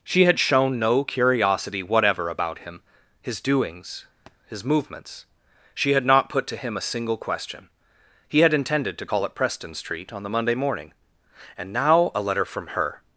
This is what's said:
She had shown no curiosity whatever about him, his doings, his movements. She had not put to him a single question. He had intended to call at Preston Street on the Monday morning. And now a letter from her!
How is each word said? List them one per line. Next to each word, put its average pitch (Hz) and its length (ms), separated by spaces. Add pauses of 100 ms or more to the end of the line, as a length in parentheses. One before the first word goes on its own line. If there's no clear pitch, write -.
She 180 220
had 175 140
shown 135 400
no 117 240
curiosity 101 800
whatever 98 460
about 82 300
him, 87 220 (400)
his 117 200
doings, 101 640 (420)
his 101 160
movements. 135 640 (480)
She 139 180
had 135 140
not 135 240
put 135 180
to 113 80
him 113 200
a 98 60
single 113 360
question. - 520 (580)
He 147 120
had 156 140
intended 135 440
to 95 80
call 98 200
at 95 120
Preston 101 380
Street - 380
on 101 120
the 101 60
Monday 117 260
morning. 123 380 (640)
And 95 160
now 156 420
a 107 80
letter 98 240
from 90 220
her! - 340 (160)